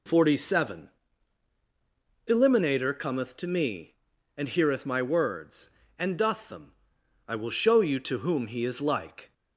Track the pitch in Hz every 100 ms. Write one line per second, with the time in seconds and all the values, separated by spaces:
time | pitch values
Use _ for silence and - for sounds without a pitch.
0 | - 165 156 143 - 185 135 85 73 _
1 | _ _ _ _ _ _ _ _ _ _
2 | _ _ - 233 269 247 160 135 131 139
3 | 147 131 127 - 175 180 139 92 78 _
4 | _ _ _ - 143 170 151 131 139 127
5 | 127 165 135 87 78 - - _ _ -
6 | 180 170 220 - - 87 - _ _ _
7 | _ _ - 113 113 - 220 226 175 135
8 | - 123 131 156 113 120 120 117 147 123
9 | 82 - - _ _